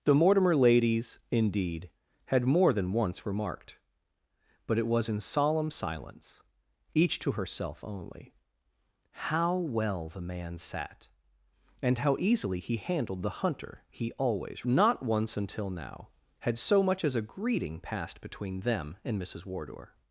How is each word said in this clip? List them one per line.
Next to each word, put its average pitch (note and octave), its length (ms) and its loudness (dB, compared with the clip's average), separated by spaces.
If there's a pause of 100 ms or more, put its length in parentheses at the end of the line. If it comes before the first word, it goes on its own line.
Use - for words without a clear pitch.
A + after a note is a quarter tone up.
The C#3+ 120 6
Mortimer F3+ 400 6
ladies, A#2+ 640 4 (100)
indeed, F#2 600 0 (340)
had B2+ 180 2
more D3+ 300 4
than F#2+ 200 0
once G#2 320 0
remarked G2+ 520 -6 (880)
but A2 120 2
it A#2 80 0
was A#2 220 2
in G#2 120 0
solemn D#3 520 0
silence, - 720 -8 (500)
each E3+ 240 2
to - 140 -2
herself F#2+ 520 -4
only - 500 -10 (920)
how E3+ 300 0
well A2 500 0
the F2+ 140 -10
man F2 360 -6
sat, - 500 -8 (760)
and B2+ 160 2
how C#3 220 2
easily B2+ 400 0
he A#2 180 -2
handled G#2 460 -2
the G2+ 180 -2
hunter - 480 -4
he A#2 240 -4
always A2+ 540 -2
not E3 380 2
once A2 320 0
until G2+ 340 -4
now D2 380 -10 (320)
had A#2 180 -2
so G3 240 4
much F#3 220 2
as C3 100 0
a A#2 60 2
greeting A2 600 -4
passed - 400 -6
between F#2+ 400 -6
them F#2 440 -2
and A2+ 120 -2
Missus - 280 -6
Wardour. F#2 500 -8 (160)